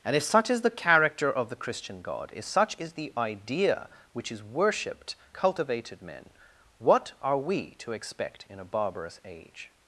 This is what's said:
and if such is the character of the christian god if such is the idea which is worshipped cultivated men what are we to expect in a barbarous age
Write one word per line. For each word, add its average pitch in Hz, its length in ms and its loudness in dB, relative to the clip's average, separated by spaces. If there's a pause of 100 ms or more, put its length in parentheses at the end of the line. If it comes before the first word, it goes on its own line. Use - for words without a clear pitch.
and 123 120 0
if 147 80 4
such 220 260 6
is 240 120 2
the 226 100 4
character 156 600 4
of 120 180 0
the 120 60 -8
christian 104 460 -8
god - 320 -8
if - 100 -10
such - 360 2
is 160 140 -8
the 156 240 -10
idea 117 720 0 (260)
which - 180 -6
is 107 120 -10
worshipped 143 720 -2 (180)
cultivated 135 720 -2
men 76 240 -14 (520)
what 196 420 4
are 139 180 0
we 147 400 -4
to 117 140 -8
expect - 560 -8
in 98 100 -14
a 95 60 -12
barbarous 92 600 -4
age - 460 -18 (160)